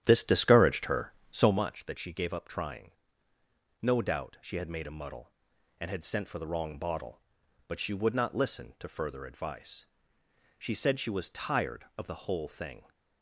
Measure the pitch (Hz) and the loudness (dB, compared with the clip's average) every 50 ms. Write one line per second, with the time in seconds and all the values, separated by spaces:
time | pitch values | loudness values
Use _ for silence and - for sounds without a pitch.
0 | _ - 113 - - - 95 - - - 120 120 95 71 - - - - 69 60 | _ 8 8 8 8 6 4 6 8 10 10 10 10 8 4 0 -2 -2 -2 -2
1 | 60 - - - - - - - - 107 98 101 104 76 - - - - 73 - | -2 -8 -14 -20 -20 -12 2 4 4 6 6 4 -2 -2 -6 -10 -12 -10 -10 -8
2 | - 90 82 - 87 85 90 85 - - - - 82 73 64 55 52 95 _ _ | -10 -8 -4 -4 -4 -2 -4 -6 -8 -6 -6 -6 -6 -6 -8 -10 -16 -20 _ _
3 | _ _ _ _ _ _ _ _ _ _ _ _ _ _ _ _ - 120 123 120 | _ _ _ _ _ _ _ _ _ _ _ _ _ _ _ _ 0 0 0 2
4 | 101 90 82 71 65 - - - - - - 87 90 80 82 80 78 76 78 78 | 2 0 -2 -2 -4 -10 -16 -18 -12 -8 -6 -6 -6 -4 -6 -8 -8 -8 -8 -8
5 | 73 71 67 60 60 _ _ _ _ _ _ _ _ _ _ _ 85 85 101 87 | -10 -10 -10 -12 -16 _ _ _ _ _ _ _ _ _ _ _ -6 -4 -4 -4
6 | - - - 104 98 - - 82 80 78 85 82 80 78 76 73 85 85 82 80 | -4 -2 -2 -2 -4 -4 -8 -8 -6 -4 -2 -2 -2 -4 -6 -6 -4 -4 -4 -4
7 | 62 60 - _ _ _ _ _ _ _ _ _ _ _ 87 - - - 101 95 | -6 -10 -14 _ _ _ _ _ _ _ _ _ _ _ -8 -6 -4 -6 -4 0
8 | 107 113 110 127 123 - - 107 135 - - - 62 57 - _ - - - - | 0 0 2 0 -2 -2 0 -2 -2 -2 -2 -8 -10 -16 -14 _ -14 -12 -6 -6
9 | 80 76 67 67 67 67 - - 82 80 67 58 - - - - - _ _ _ | -6 -6 -6 -10 -12 -14 -10 -8 -8 -8 -8 -10 -12 -12 -12 -12 -14 _ _ _
10 | _ _ _ _ _ _ _ _ _ _ _ _ - - 107 - - 143 131 135 | _ _ _ _ _ _ _ _ _ _ _ _ -6 -6 -4 0 2 0 0 0
11 | - 117 101 95 87 - - - - - 147 127 90 64 58 - - - _ - | -4 -4 -4 -4 -4 -6 -8 -10 -6 -2 0 0 0 -2 -6 -12 -16 -16 _ -12
12 | - - 82 - - - 95 82 76 71 - - 80 71 62 50 - - _ _ | -10 -10 -10 -8 -4 -4 -2 -2 -4 -8 -8 -10 -10 -10 -10 -16 -20 -20 _ _
13 | _ _ _ _ | _ _ _ _